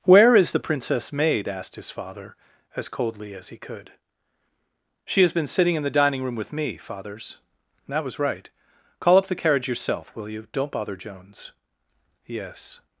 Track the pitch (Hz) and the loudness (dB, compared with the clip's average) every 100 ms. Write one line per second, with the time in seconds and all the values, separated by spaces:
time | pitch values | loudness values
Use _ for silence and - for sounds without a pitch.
0 | - 190 233 233 170 147 - 147 - 135 | 10 10 10 6 4 0 -2 -4 0 -2
1 | - 143 160 120 98 95 - - - - | -2 -2 0 0 -2 -6 -8 -10 -10 -8
2 | 92 98 101 - _ _ _ - 135 - | -10 -12 -14 -18 _ _ _ -8 -6 -4
3 | 117 104 104 98 - 110 - 107 98 - | -4 -4 -12 -10 -12 -14 -12 -12 -14 -20
4 | _ _ _ _ _ _ _ _ _ _ | _ _ _ _ _ _ _ _ _ _
5 | - - 180 175 147 - 175 165 143 143 | -4 2 4 2 0 2 2 2 0 2
6 | 143 135 127 117 104 147 147 95 - 98 | 2 0 -4 -4 -6 -4 -6 -6 -12 -12
7 | 101 107 - - _ _ _ _ - 143 | -10 -12 -12 -14 _ _ _ _ -6 -4
8 | 143 - 143 95 - _ _ _ _ _ | -4 -2 -2 -2 -12 _ _ _ _ _
9 | 175 185 190 180 165 139 123 120 - 95 | 6 6 6 -2 2 2 0 -4 -2 -4
10 | 82 - 107 107 110 139 147 127 107 95 | -4 -12 -8 -10 -6 -6 -4 -4 -6 -8
11 | 110 98 95 101 - _ _ _ _ _ | -10 -14 -16 -16 -16 _ _ _ _ _
12 | _ _ - 113 95 80 - - _ _ | _ _ -10 -8 -8 -10 -12 -12 _ _